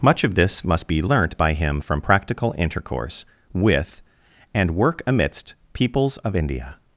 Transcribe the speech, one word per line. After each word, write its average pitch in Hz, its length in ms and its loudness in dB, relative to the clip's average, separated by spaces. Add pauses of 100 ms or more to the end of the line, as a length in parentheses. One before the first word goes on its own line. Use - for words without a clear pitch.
Much 143 200 4
of 107 120 0
this - 280 2
must 85 240 0
be 78 140 0
learnt 98 360 0
by 80 160 2
him 73 260 0
from 76 240 -2
practical 104 580 0
intercourse - 680 -4 (260)
with 90 520 0 (500)
and 92 180 2
work 113 360 0
amidst 113 480 -2 (180)
peoples 135 440 0
of 98 180 -4
India. 67 420 -4 (180)